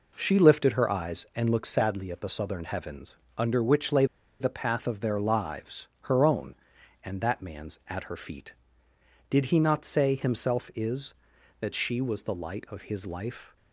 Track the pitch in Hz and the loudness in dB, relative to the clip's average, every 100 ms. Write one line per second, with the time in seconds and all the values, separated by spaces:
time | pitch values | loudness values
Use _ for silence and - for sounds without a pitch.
0 | _ - - 196 160 151 135 113 113 95 | _ -10 2 8 8 8 2 2 0 0
1 | 85 85 - - 117 113 - - 110 101 | -2 -6 -6 -2 0 2 2 2 2 0
2 | 92 87 98 - 98 92 82 92 78 71 | -8 -6 -6 -4 -4 -6 -4 -6 -6 -12
3 | 67 - _ - 117 123 113 147 - 143 | -14 -18 _ -4 0 0 2 2 2 2
4 | 139 _ _ _ 127 - 120 117 - 104 | 2 _ _ _ -4 -2 -2 -2 -2 -2
5 | 110 104 104 110 85 76 - - - _ | -2 0 2 0 0 -10 -10 -12 -12 _
6 | - 131 151 107 - - _ _ - _ | 0 4 4 4 -4 -16 _ _ -20 _
7 | 95 95 113 - 90 76 78 - - 92 | -8 -2 -2 -2 -6 -10 -12 -12 -8 -10
8 | - 87 - 71 - - _ _ _ _ | -8 -12 -10 -14 -14 -20 _ _ _ _
9 | _ _ _ 143 135 165 156 151 - 156 | _ _ _ 0 4 4 4 2 0 2
10 | 139 135 135 117 131 123 - - 110 131 | 2 2 0 0 0 -2 -4 -6 -4 -4
11 | 139 - _ _ _ _ 107 - - 120 | -8 -12 _ _ _ _ -6 -4 -4 -2
12 | 131 104 - 90 82 98 - 101 - 104 | -2 -2 -4 -4 -6 -8 -10 -14 -6 -6
13 | 98 87 110 - - _ _ | -4 -6 -6 -10 -20 _ _